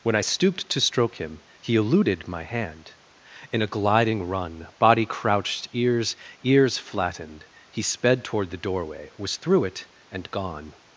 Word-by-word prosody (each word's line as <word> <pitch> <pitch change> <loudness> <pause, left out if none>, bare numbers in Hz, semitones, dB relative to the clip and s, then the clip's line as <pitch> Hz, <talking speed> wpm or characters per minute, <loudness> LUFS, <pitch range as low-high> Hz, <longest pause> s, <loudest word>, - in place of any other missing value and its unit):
When 115 -1 +1
I 105 - +3
stooped 185 - +1
to - - +1
stroke 120 -3 +2
him, 80 -1 -10 0.2
he 120 - -2
eluded 110 - +2
my 85 -2 -8
hand. 80 -5 -7 0.6
In 115 - 0
a 105 - -2
gliding 110 -2 +2
run, 80 -4 -6
body 115 0 +6
crouched, 105 -3 -1
ears 120 -2 +1 0.3
ears 135 -2 +5
flattened, 80 -3 -6 0.3
he - - -5
sped 125 0 +2
toward 100 -6 -3
the 95 - -10
doorway, 95 -5 -6
was - - -4
through - - +3
it - - -7 0.2
and 95 -2 -9
gone. 80 -6 -8
105 Hz, 160 wpm, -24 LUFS, 85-115 Hz, 0.6 s, body